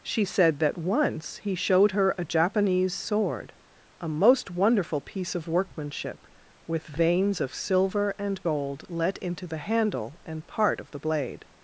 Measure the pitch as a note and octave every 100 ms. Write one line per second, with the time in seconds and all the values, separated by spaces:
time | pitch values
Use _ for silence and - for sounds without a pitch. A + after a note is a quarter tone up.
0 | - - G3+ - E3 D3 D#3 - D#3+ A#3+
1 | B3 A2+ - - G#3 F#3 - F#3+ G3+ G3
2 | F#3+ - E3 D#3+ F3 G#3+ G3+ F#3 F#3 -
3 | - G#3+ F#3+ A#2 - - - - - _
4 | E3 D3+ G#3 C4 - F3 G3+ A3+ E3 D3
5 | - F#3+ F3+ F3 D#3+ E3+ F#3+ - D3 -
6 | C3 - - - - _ - E3 - D3
7 | E3+ F3 G3+ G3+ C#3 - - F#3 F#3+ G3+
8 | G3+ - G3+ G3 E3+ D3+ C#3 C#3 - E3
9 | E3 F#3+ F3 F3 F3 D#3 E3+ A3+ G#3+ C#3+
10 | A2+ D3+ - D#3+ - - G#3 A#2+ - D3
11 | D#3 D#3 A#2+ D2+ - -